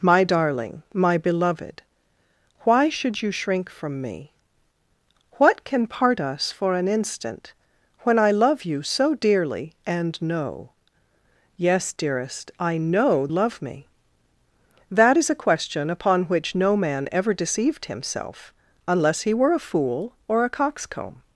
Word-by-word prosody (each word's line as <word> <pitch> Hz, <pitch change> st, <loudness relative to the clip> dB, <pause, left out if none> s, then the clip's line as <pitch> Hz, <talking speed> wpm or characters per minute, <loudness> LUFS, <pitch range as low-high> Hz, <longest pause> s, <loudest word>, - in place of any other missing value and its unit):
My 180 Hz, +1 st, +7 dB
darling, 155 Hz, -, -1 dB
my 175 Hz, -2 st, +3 dB
beloved, 175 Hz, 0 st, -2 dB, 0.8 s
why 250 Hz, +6 st, +5 dB
should 260 Hz, -8 st, -3 dB
you 210 Hz, -2 st, -2 dB
shrink 185 Hz, -1 st, -2 dB
from 140 Hz, -4 st, -9 dB
me? 130 Hz, +4 st, -10 dB, 1.1 s
What -, -, +6 dB
can 255 Hz, -4 st, 0 dB
part 250 Hz, +1 st, +1 dB
us 140 Hz, +1 st, -2 dB
for 190 Hz, -2 st, -1 dB
an 180 Hz, +1 st, -1 dB
instant, 215 Hz, +1 st, -4 dB, 0.5 s
when 235 Hz, -1 st, +3 dB
I 210 Hz, -1 st, +5 dB
love 245 Hz, +7 st, +3 dB
you 150 Hz, -5 st, -4 dB
so 270 Hz, -, +1 dB
dearly, 185 Hz, -, 0 dB
and 170 Hz, -1 st, -3 dB
know 165 Hz, -4 st, -5 dB, 0.9 s
yes, 180 Hz, -1 st, +1 dB
dearest, 135 Hz, -4 st, -5 dB
I 170 Hz, -1 st, -1 dB
know 160 Hz, -, +2 dB
love 205 Hz, +8 st, -1 dB
me? -, -, -12 dB, 1.0 s
That 225 Hz, -, +6 dB
is 325 Hz, -2 st, +4 dB
a 310 Hz, -, +1 dB
question 165 Hz, -, -1 dB
upon 180 Hz, +1 st, +2 dB
which 170 Hz, -2 st, -2 dB
no 195 Hz, +2 st, +3 dB
man 140 Hz, -7 st, -2 dB
ever 185 Hz, +5 st, +1 dB
deceived 215 Hz, -, -2 dB
himself, -, -, -8 dB, 0.3 s
unless 160 Hz, -3 st, +2 dB
he 215 Hz, -, +1 dB
were 265 Hz, +8 st, +3 dB
a 335 Hz, -, +1 dB
fool 170 Hz, -, -3 dB, 0.2 s
or 230 Hz, +2 st, +3 dB
a -, -, -1 dB
coxcomb. 285 Hz, +3 st, -5 dB
180 Hz, 140 wpm, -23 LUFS, 160-225 Hz, 1.1 s, My